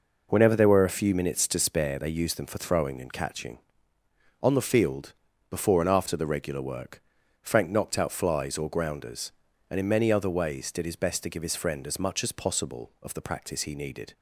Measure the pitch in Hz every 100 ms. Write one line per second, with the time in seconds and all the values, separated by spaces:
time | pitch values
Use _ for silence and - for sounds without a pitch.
0 | _ _ _ 104 113 110 104 98 92 -
1 | 101 90 90 - - 87 - 82 73 69
2 | 76 80 82 - 71 80 - 85 71 65
3 | 64 - 82 - - 58 _ _ _ _
4 | _ _ _ _ 127 139 - 123 82 67
5 | - _ _ _ _ 92 - 90 87 95
6 | - 78 78 73 71 69 65 62 65 -
7 | _ _ _ _ - 113 85 104 92 -
8 | 82 - 92 76 69 78 78 85 80 73
9 | 60 60 - _ _ _ _ 95 98 110
10 | 113 104 95 87 82 67 - - 82 80
11 | 90 - 87 85 80 - 87 73 69 -
12 | 95 - - - 92 - 65 60 57 _
13 | - - - - - 67 - 71 71 60
14 | 52 -